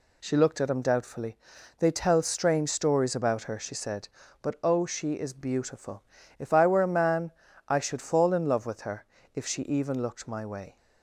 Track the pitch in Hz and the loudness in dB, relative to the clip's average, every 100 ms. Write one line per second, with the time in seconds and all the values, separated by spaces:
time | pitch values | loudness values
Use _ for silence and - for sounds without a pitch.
0 | _ _ - 147 156 - 139 127 127 123 | _ _ -2 2 2 2 -2 0 2 0
1 | - - 113 - _ - - _ 165 160 | -2 -10 -10 -12 _ -20 -20 _ 0 2
2 | 185 165 160 - 175 156 151 - 156 143 | 2 4 2 0 2 2 0 0 2 2
3 | 127 123 117 113 - 107 - - - 104 | 2 0 0 -2 -4 -10 -8 -8 -6 -8
4 | - _ - _ 147 - 165 175 175 - | -8 _ -20 _ -8 -2 2 2 0 -4
5 | 151 151 139 131 135 127 123 - - 101 | -6 -4 -8 -8 -4 -4 -4 -12 -14 -14
6 | _ _ - _ 139 160 170 190 185 175 | _ _ -20 _ 2 4 6 4 2 2
7 | 165 165 170 _ _ - _ 143 - 135 | 2 0 -4 _ _ -20 _ -2 -2 -8
8 | - 165 175 180 160 120 117 104 - 104 | 0 2 4 2 2 0 0 -8 -8 -10
9 | _ _ _ - - - - 143 139 131 | _ _ _ -10 -6 -8 -2 -2 -2 -2
10 | 120 - - 110 110 101 95 _ _ _ | -4 -6 -10 -8 -8 -10 -12 _ _ _